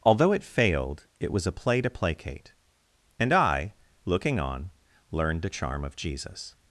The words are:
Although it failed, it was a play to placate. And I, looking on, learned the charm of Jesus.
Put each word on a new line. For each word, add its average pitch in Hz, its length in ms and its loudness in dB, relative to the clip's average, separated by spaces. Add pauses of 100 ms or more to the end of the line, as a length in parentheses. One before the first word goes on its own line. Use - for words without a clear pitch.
Although 113 280 6
it - 120 0
failed, 73 640 0 (140)
it - 120 -4
was 90 140 0
a 92 60 0
play 123 300 -2
to 123 80 -2
placate. - 640 -6 (680)
And 120 120 2
I, 104 420 2 (320)
looking 98 340 0
on, 67 320 -6 (400)
learned 80 320 0
the 98 60 -6
charm 71 340 -6
of 71 120 -8
Jesus. - 600 -10 (160)